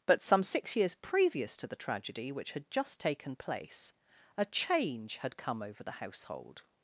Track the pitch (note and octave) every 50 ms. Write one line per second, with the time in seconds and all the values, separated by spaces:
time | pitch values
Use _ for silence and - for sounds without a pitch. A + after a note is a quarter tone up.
0 | _ - F3+ - - - G3+ G3 F#3+ - - G#3 - - - A#3 G3 - - _
1 | - - - G4 F#4+ F4 - D3 A2+ G#2+ - - - A2+ - - - - A#2 G2+
2 | - - - A#2 A#2 C3+ C#3 C3+ - - - D3 D3 _ - C4+ C4+ - - -
3 | - E3 D3 - - C#3+ C3 _ - - C3 G2 - - - - - - - _
4 | _ _ _ - - _ _ - G#3 G#3 - - - - F#4 E4 C4 D#3+ B2 A2+
5 | A2 A2 - - - B2+ - - - C#3 A#2+ A2 G#2 G#2 G2+ - - G#2+ - -
6 | - G2 - - - - D2 C2 A#1+ A#1 - - _ _ _ _